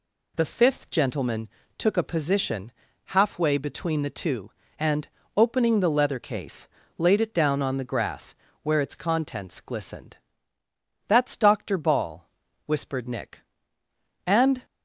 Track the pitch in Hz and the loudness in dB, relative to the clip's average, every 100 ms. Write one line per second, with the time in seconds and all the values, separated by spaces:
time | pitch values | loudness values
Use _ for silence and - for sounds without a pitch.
0 | _ _ _ - 160 - 247 - - - | _ _ _ -4 -4 4 2 2 -4 0
1 | 131 143 123 113 113 _ _ - 220 190 | 0 0 -2 -4 -8 _ _ -4 -2 -2
2 | 151 165 147 196 - 104 110 _ _ _ | -2 -4 0 -2 -2 -6 -8 _ _ _
3 | - 190 208 - 160 143 139 - 170 151 | -2 0 0 0 0 0 -2 -6 -4 -2
4 | 143 - 170 120 98 _ _ _ 156 151 | -4 -4 -4 -4 -8 _ _ _ -2 -2
5 | - _ _ - 233 254 233 220 180 147 | -4 _ _ 2 2 2 2 2 2 2
6 | 147 127 - 110 73 - - _ _ - | 0 -2 -6 -8 -8 -14 -20 _ _ -2
7 | 170 202 220 - 147 139 135 135 127 127 | 2 2 2 0 2 2 0 -2 -2 -2
8 | 101 73 - - _ _ 151 156 139 - | -2 -6 -16 -20 _ _ -2 0 -2 -4
9 | 170 160 156 110 92 - - 113 - 78 | -2 -2 -2 -8 -10 -14 -8 -8 -8 -14
10 | - - _ _ _ _ _ _ _ _ | -14 -20 _ _ _ _ _ _ _ _
11 | _ 226 - - 208 208 - 190 156 135 | _ 2 2 2 4 4 -2 -2 2 2
12 | 87 82 _ _ _ _ - 151 - 131 | 0 -8 _ _ _ _ -4 -4 -2 -8
13 | 123 117 71 - _ _ _ _ _ _ | -6 -8 -10 -18 _ _ _ _ _ _
14 | _ _ - 208 269 254 - _ | _ _ 0 4 4 2 -6 _